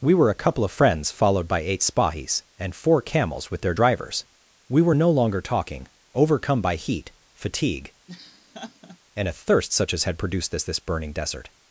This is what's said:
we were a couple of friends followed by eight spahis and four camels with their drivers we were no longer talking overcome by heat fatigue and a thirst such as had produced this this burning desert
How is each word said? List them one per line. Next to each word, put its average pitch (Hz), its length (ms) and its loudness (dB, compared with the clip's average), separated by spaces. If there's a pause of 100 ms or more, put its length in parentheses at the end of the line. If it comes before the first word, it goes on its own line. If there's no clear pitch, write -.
we 156 120 6
were 139 160 6
a - 100 -4
couple - 220 0
of 95 80 -2
friends 82 400 2
followed 98 360 2
by 87 120 -2
eight 90 220 -2
spahis 80 600 -2 (160)
and 95 160 -6
four 156 300 2
camels - 480 -2
with 90 100 -6
their 90 140 0
drivers 113 540 0 (420)
we 135 120 4
were 170 140 4
no 156 160 4
longer 117 320 2
talking 78 480 -6 (240)
overcome 139 480 2
by 90 140 0
heat 80 380 -6 (200)
fatigue 82 640 -4 (1200)
and 98 140 -2
a - 40 -6
thirst - 400 0
such - 200 -2
as 87 120 -4
had 87 140 -4
produced 92 320 -4
this 80 120 -6
this - 160 -6
burning 80 340 -6
desert - 380 -8 (200)